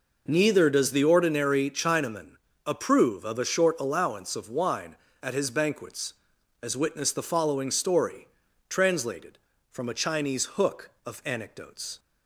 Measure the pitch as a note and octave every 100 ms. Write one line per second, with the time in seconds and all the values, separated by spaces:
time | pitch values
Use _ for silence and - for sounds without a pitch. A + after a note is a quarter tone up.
0 | _ _ - D#3+ G#3+ F#3+ D#3 C#3 B2+ C#3
1 | D3 F3 E3+ D3 C#3+ C#3 C#3 C#3 E3 E3
2 | B2+ G2+ D#2 _ _ _ - D3 - C4+
3 | C#3+ F#2+ G#2+ A#2 B2 - E3 D#3 C#3 D#3
4 | E3+ G#2 F#2 A2+ G#2 B2+ F3+ A#2 E2+ -
5 | _ _ C3 C3 C#3 A#2+ D3+ - F2 -
6 | - _ _ _ _ _ A#2+ B2 D#3 D#3
7 | C#3 - - E3+ D#3 C#3 C3+ - F#3+ F3
8 | G#2+ - - _ _ _ _ - F#3+ F3
9 | A#2+ F2 D2+ _ _ _ _ - A#2+ A2+
10 | E3 D#3 C#3+ B2+ - - G3 - - _
11 | - A2+ D3+ A#2+ G2 - D2+ - - -
12 | _ _